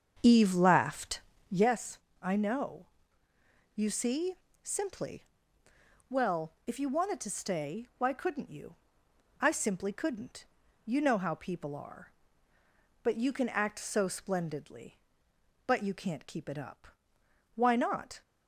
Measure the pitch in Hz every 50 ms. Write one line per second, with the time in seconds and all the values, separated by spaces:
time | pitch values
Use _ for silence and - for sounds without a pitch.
0 | _ _ _ - - 240 233 226 214 190 185 175 180 185 175 147 110 147 - -
1 | - - - - - - _ _ _ _ 202 175 208 247 240 - - - - -
2 | _ _ _ _ - 180 196 208 208 202 233 285 240 - - - 180 _ _ _
3 | _ _ _ _ _ _ _ _ _ _ _ _ _ _ _ - 214 214 - -
4 | - 240 247 302 349 370 359 - _ _ _ _ _ - - - 415 381 - -
5 | - - - - - _ _ _ _ _ _ _ _ - _ - - - - _
6 | _ _ 254 262 254 208 175 160 160 160 _ _ _ - 240 - 285 277 254 320
7 | 370 403 392 - - 208 - - - - 185 160 147 143 160 220 240 - _ _
8 | 247 254 277 - - 277 285 285 - 160 151 - - - 170 _ _ _ _ _
9 | _ _ _ _ _ _ _ _ - 196 320 - - 220 190 175 - 196 190 -
10 | - 320 254 190 254 - - - - _ _ _ _ _ _ _ _ 220 233 294
11 | 302 277 233 196 185 175 160 - - - 175 - - 147 147 143 - - - -
12 | 185 - _ _ _ _ _ _ _ _ _ _ _ _ _ _ _ _ _ _
13 | _ 240 220 226 233 277 254 - 254 226 - 202 208 208 - - - - - 220
14 | 196 185 - - - - 190 180 170 160 156 143 - - - - - - - _
15 | _ _ _ _ _ _ _ _ _ _ _ _ _ - 254 - 208 196 190 -
16 | - 190 160 131 - - - 170 - - 139 147 131 104 - _ - - _ _
17 | _ _ _ _ _ _ _ _ _ _ _ 226 240 247 240 240 294 - - -
18 | - - - - _ _ _ _ _